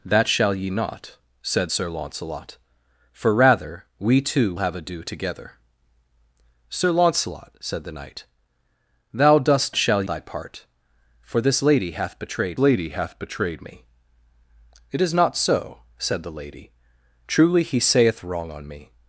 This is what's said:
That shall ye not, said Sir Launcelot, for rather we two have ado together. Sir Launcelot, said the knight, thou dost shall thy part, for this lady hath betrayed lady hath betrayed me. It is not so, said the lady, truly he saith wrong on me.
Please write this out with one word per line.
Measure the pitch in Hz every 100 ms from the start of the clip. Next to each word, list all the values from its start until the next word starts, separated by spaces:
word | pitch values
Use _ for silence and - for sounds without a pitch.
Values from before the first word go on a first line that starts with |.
That | 95 107 113
shall | - 107
ye | 98 95
not, | 95 110 - - - _ _
said | - 107 90
Sir | - 87
Launcelot, | 80 73 - 80 76 - - _ _ _ _ _
for | _ 113
rather | 107 131 107 78 87 _ _
we | 104 131
two | 139 139 107 87
have | 90 87
ado | 78 87
together. | 82 82 92 - - _ _ _ _ _ _ _ _ _ _ _ _
Sir | - 180
Launcelot, | 170 175 - - 80 - _
said | - 87
the | 82
knight, | 76 71 - - _ _ _ _ _ _ _ _
thou | 113 147 151
dost | 135 135 - -
shall | - 104 95
thy | 80
part, | - 82 - - _ _ _ _ _ _
for | _ 117
this | 127 127
lady | 143 143 87
hath | 82 90 -
betrayed | - - 95 87
lady | 139 113 80
hath | 80 85 -
betrayed | 85 - 92 78
me. | 73 - _ _ _ _ _ _ _ _ _ _ _
It | -
is | 175
not | 170 170 -
so, | - 117 80 - _ _
said | - 90
the | 82
lady, | 76 73 69 78 _ _ _ _ _ -
truly | - 165 175
he | 165 123
saith | - 127 117 -
wrong | 87 87 82
on | 76 73
me. | 73 73 _